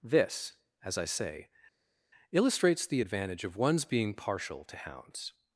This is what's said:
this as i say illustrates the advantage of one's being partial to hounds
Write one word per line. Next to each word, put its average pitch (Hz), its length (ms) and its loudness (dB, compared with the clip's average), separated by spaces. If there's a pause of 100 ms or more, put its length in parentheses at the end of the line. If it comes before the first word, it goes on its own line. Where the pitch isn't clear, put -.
this - 520 2 (280)
as 95 140 -4
i 87 80 -2
say 82 440 -6 (840)
illustrates 180 540 4
the 131 140 0
advantage 98 460 -2
of 90 120 -8
one's 143 280 4
being 110 300 0
partial 92 520 -6
to - 100 -14
hounds - 580 -12 (220)